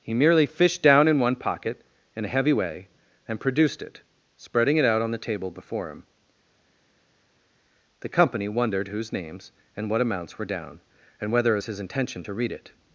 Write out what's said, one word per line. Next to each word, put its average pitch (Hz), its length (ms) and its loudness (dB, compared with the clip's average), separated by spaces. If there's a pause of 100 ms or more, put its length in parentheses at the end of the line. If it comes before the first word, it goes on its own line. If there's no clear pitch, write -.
He 113 120 -6
merely 151 320 4
fished - 360 2
down 147 260 8
in 151 120 4
one 123 160 2
pocket 113 480 -6 (320)
in 110 100 -4
a 98 40 -6
heavy 135 240 0
way 92 360 -2 (380)
and 110 120 -6
produced 139 420 2
it, - 200 -14 (340)
spreading 120 420 0
it 143 80 4
out 110 160 4
on 113 100 -2
the 113 60 -4
table 95 320 -6
before 92 400 -8
him. 78 140 -14 (2000)
The 113 60 -8
company 104 400 2
wondered 104 400 -2
whose 107 240 -6
names 90 400 -8 (240)
and 107 140 -6
what 113 120 0
amounts 95 360 -4
were 107 80 -6
down, 82 340 -8 (400)
and 107 120 -4
whether 117 220 2
it 104 40 0
was 101 120 -2
his 101 120 -6
intention 101 440 -6
to 101 100 -10
read 113 180 -4
it. - 200 -14 (240)